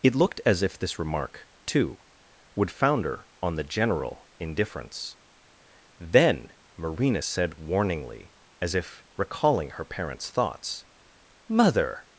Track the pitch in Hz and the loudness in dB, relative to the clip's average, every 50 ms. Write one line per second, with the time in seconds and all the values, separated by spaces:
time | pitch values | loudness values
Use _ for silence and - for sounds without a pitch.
0 | - 165 - 131 170 180 - - - 120 101 90 98 92 - - - 107 - - | 4 4 6 6 2 2 2 0 2 2 4 4 2 -2 0 -4 -6 -6 -4 -4
1 | 82 78 78 76 69 - - - - - _ - _ - - 151 104 67 - - | -4 -2 -2 -2 -2 -4 -8 -16 -20 -20 _ -12 _ 0 2 2 2 2 -2 -12
2 | _ _ _ _ _ _ _ _ _ _ - 101 101 90 - - 135 139 147 123 | _ _ _ _ _ _ _ _ _ _ 0 0 0 0 2 2 2 2 4 2
3 | 82 73 60 - - _ _ _ - 90 82 78 76 73 - 110 110 117 92 76 | 0 -2 -4 -6 -10 _ _ _ -4 -2 -2 -2 -4 -4 -2 0 2 2 0 0
4 | 65 60 - - - _ _ _ 85 80 80 90 107 - - - 57 - - - | -2 -6 -8 -12 -20 _ _ _ -8 -4 -2 -2 -2 -2 -4 -12 -12 -12 -14 -14
5 | - - - _ _ _ _ _ _ _ _ _ _ - - - _ _ _ - | -14 -14 -16 _ _ _ _ _ _ _ _ _ _ -20 -20 -20 _ _ _ -16
6 | 87 82 87 127 165 156 92 64 58 - - _ _ _ _ - 82 80 80 87 | -10 4 6 6 6 6 2 0 -6 -16 -20 _ _ _ _ -8 -6 -6 -2 0
7 | 127 139 113 78 - - - - 90 85 78 - 80 78 90 98 104 95 85 78 | 0 2 2 0 -2 -4 -2 -2 -2 -2 -2 -10 -6 -2 0 0 2 0 -2 -4
8 | 65 58 57 55 52 - _ _ - _ _ _ 90 87 82 92 87 - - - | -6 -10 -12 -14 -18 -20 _ _ -20 _ _ _ -4 -2 -2 -2 -4 -4 -16 -20
9 | - _ _ - 95 - - - - 151 135 92 76 69 - - 82 - - - | -20 _ _ -6 -6 -6 -4 0 2 2 2 2 -2 -4 -8 -12 -12 -10 -6 -6
10 | 90 76 65 - - - - 127 120 82 57 - - - - - - _ _ _ | -6 -6 -6 -8 -12 -4 0 0 0 0 -2 -8 -10 -12 -12 -12 -14 _ _ _
11 | _ - _ _ _ _ _ _ _ - 220 220 233 202 - 98 76 64 - - | _ -20 _ _ _ _ _ _ _ 0 2 4 4 6 4 4 0 0 -4 -10
12 | - _ _ | -16 _ _